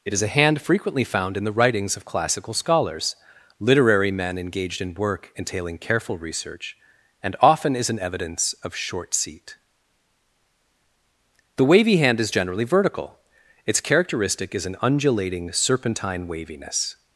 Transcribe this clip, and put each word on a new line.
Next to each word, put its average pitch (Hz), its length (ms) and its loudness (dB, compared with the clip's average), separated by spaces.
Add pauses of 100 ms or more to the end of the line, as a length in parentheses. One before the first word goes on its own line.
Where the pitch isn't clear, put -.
It 101 100 -4
is 104 100 0
a 107 100 -4
hand 147 280 4
frequently 165 420 0
found 95 340 -2
in 98 60 -4
the 107 80 -2
writings 104 440 2
of - 100 -18
classical - 500 -4
scholars, 104 600 -2 (440)
literary 110 500 2
men 92 300 -4
engaged 90 420 -8
in 92 140 -8
work 98 420 -6
entailing 87 420 -8
careful 113 400 -4
research, 80 600 -10 (440)
and 95 200 -4
often 151 340 6
is 123 140 -2
an 113 100 -2
evidence 90 640 -4
of 90 120 -8
short - 380 -6
seat. - 440 -6 (2000)
The 135 80 6
Wavy 202 320 8
Hand 123 240 4
is 107 100 -2
generally 92 360 0
vertical. 175 520 0 (480)
Its - 160 0
characteristic 120 720 0
is 92 140 -4
an 92 160 -6
undulating 107 680 2
serpentine 98 760 -2
waviness. 78 720 -8 (180)